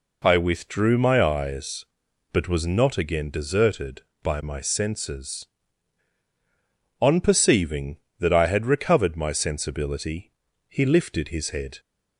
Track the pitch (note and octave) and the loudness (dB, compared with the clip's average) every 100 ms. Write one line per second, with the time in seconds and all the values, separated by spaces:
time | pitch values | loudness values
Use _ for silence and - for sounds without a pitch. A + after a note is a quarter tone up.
0 | _ _ F#2+ F2+ F2 E2+ - - G#2+ A#2+ | _ _ 4 4 4 -2 -4 0 2 4
1 | B2+ C3 E2 D2 C#2 C2+ - - - _ | 4 4 4 2 -4 -6 -10 -14 -16 _
2 | _ _ _ F2 F2 E2+ E2+ F#2+ C3+ - | _ _ _ -4 -2 -2 0 0 0 0
3 | D#2+ D#2+ D2+ D#2 C#2+ F#2+ A2 - C#2 C2 | -4 -4 -4 -6 -2 2 2 0 -10 -12
4 | _ _ E2 D2+ D2 C#2+ - - G#2+ G#2+ | _ _ -4 -4 -6 -8 -6 -4 -4 -4
5 | - C#2 C2+ - - _ _ _ _ _ | -8 -10 -10 -14 -16 _ _ _ _ _
6 | _ _ _ _ _ _ _ _ _ _ | _ _ _ _ _ _ _ _ _ _
7 | C3 E3+ F#3+ F#3+ - A#2 E2 D2+ C#2 - | 2 4 2 4 4 4 2 -4 -6 -12
8 | _ _ F2 E2+ E2 G#2 A2+ C#3+ - E3 | _ _ 2 4 4 2 0 -2 2 2
9 | F2+ E2 D2+ C#2+ E2 D2 - D2 C#2+ C#2+ | 2 0 -4 -2 -4 -4 -6 -4 -4 -4
10 | D#2+ D#2+ - _ _ _ _ - C3+ E3+ | -6 -8 -10 _ _ _ _ -2 2 2
11 | - E2+ D2+ E2 - D2 C2+ - _ _ | 2 -6 -4 -6 -6 -8 -8 -12 _ _
12 | _ | _